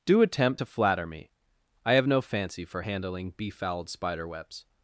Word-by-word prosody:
"Do 195 +6 +7
attempt 130 - +4
to - - -2
flatter 85 -1 +2
me. 80 -1 -14 0.5
I 115 - +5
have 135 +1 +7
no 135 -1 +5
fancy 95 -7 -5
for 90 +1 -7
handling 95 -2 -6
befouled 90 -5 -5
spider 85 -2 -5
webs. 80 -2 -12
95 Hz, 175 wpm, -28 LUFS, 85-125 Hz, 0.5 s, Do